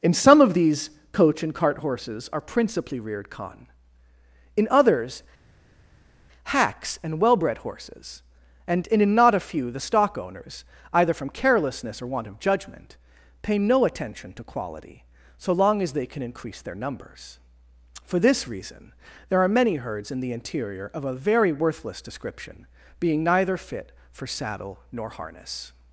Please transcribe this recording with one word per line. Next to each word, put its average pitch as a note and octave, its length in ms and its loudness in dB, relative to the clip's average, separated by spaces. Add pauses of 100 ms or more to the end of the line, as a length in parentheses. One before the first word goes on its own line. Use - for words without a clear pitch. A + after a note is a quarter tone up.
In E3+ 120 4
some D4 280 8
of A#3+ 120 6
these D#3 360 2 (220)
coach D#3 320 4
and D#3+ 100 -4
cart D3 240 0
horses A#2+ 540 -6
are D3+ 80 -4
principally F#3 600 -2
reared; G#2+ 300 -8
khan G2 360 -12 (920)
in G#3+ 140 2
others, F#3 520 4 (1200)
hacks - 600 -2
and D#3+ 160 -6
well A#3 160 6
bred D#3 220 0
horses; - 640 -14 (440)
and F3+ 220 0
in G#3 260 4
not A#3+ 200 6
a F#3 60 0
few B2+ 300 -4
the B2+ 100 -8
stock G#3 380 0
owners, F#2 460 -14 (280)
either E3+ 220 4
from C3+ 160 -6
carelessness D3 720 0
or B2 40 -8
want B2 200 -6
of G#2 140 -16
judgment, - 560 -4 (460)
pay G#3 160 0
no A#3 260 4
attention G#2+ 480 -6
to G#2+ 100 -14
quality, F2 600 -10 (340)
so - 140 -4
long G3 300 2
as D#3+ 100 -2
they C3 140 -2
can C#3 160 -10
increase A#2+ 400 -10
their - 120 -10
numbers; - 640 -10 (680)
for F3+ 140 -2
this A#3 300 4
reason - 440 -14 (360)
there F#3 140 2
are F#3 60 2
many A3 280 2
herds A2 340 -8
in C3 100 -6
the B2+ 120 -4
interior G#2 640 -6
of C#3+ 100 -8
a C3 100 -6
very G3 380 2
worthless D3 500 -2
description, - 640 -12 (340)
being D#3+ 220 2
neither F3+ 360 2
fit - 340 -12 (200)
for - 140 -12
saddle G2 540 -8 (120)
nor A2 180 -8
harness. - 640 -14 (180)